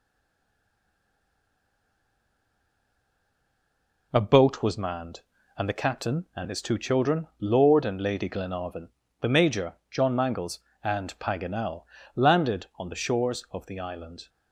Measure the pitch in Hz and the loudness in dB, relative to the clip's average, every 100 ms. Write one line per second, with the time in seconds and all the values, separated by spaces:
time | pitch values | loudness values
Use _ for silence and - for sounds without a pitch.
0 | _ _ _ _ _ _ _ _ _ _ | _ _ _ _ _ _ _ _ _ _
1 | _ _ _ _ _ _ _ _ _ _ | _ _ _ _ _ _ _ _ _ _
2 | _ _ _ _ _ _ _ _ _ _ | _ _ _ _ _ _ _ _ _ _
3 | _ _ _ _ _ _ _ _ _ _ | _ _ _ _ _ _ _ _ _ _
4 | _ 120 101 139 135 - 110 104 95 87 | _ 0 8 8 8 4 -2 -2 -4 -6
5 | 85 - _ _ _ - 101 - 139 123 | -8 -14 _ _ _ -6 -4 -2 -4 -2
6 | 117 151 - - 92 98 - 110 - 131 | -4 -4 -6 -10 -8 -8 -4 -4 0 0
7 | 131 160 160 _ 104 123 143 151 123 95 | 2 -2 -6 _ 2 6 6 6 2 -2
8 | 101 101 95 98 92 90 90 85 85 _ | -2 -2 -4 -4 -6 -6 -8 -10 -14 _
9 | _ _ 113 139 170 104 85 - _ - | _ _ 2 4 4 0 -6 -10 _ -2
10 | 131 123 131 98 87 - _ _ 107 104 | 0 0 -2 -2 -6 -10 _ _ -4 -4
11 | 92 - - 95 87 104 107 80 _ - | -6 -8 -6 -4 -4 -4 -6 -8 _ -20
12 | - - 135 180 139 98 - - 92 - | -12 2 4 4 2 -2 -6 -12 -10 -8
13 | - 120 123 120 - 92 - 95 90 87 | -2 0 -2 -4 -10 -12 -10 -10 -10 -10
14 | 82 85 - _ _ | -14 -18 -20 _ _